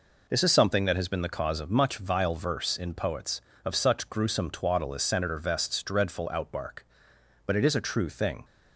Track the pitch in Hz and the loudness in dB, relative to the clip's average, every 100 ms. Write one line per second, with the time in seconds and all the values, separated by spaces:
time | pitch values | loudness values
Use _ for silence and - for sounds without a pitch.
0 | _ _ _ 127 175 - 107 101 98 90 | _ _ _ 2 4 6 6 4 2 2
1 | 87 92 87 - 78 78 78 117 135 - | 0 -2 -2 -2 -2 -2 0 2 2 -2
2 | 95 92 90 82 87 80 - - 87 85 | -2 2 2 0 -4 -4 -4 -4 -6 -4
3 | 92 76 - - _ - - - 131 120 | -4 -4 -6 -8 _ -8 -4 2 2 2
4 | - 107 110 - 82 - 87 90 71 69 | -2 -2 0 0 -2 -2 0 0 0 -4
5 | - 98 87 80 85 82 - - - 98 | 0 0 0 -2 -2 -2 -2 -4 -2 0
6 | 98 - 82 82 76 71 65 - _ _ | 0 -2 -4 -4 -4 -8 -8 -14 _ _
7 | - - _ _ - 101 139 139 - 120 | -20 -20 _ _ -2 2 4 2 0 0
8 | 85 - 98 67 - _ _ | -2 0 -2 -2 -14 _ _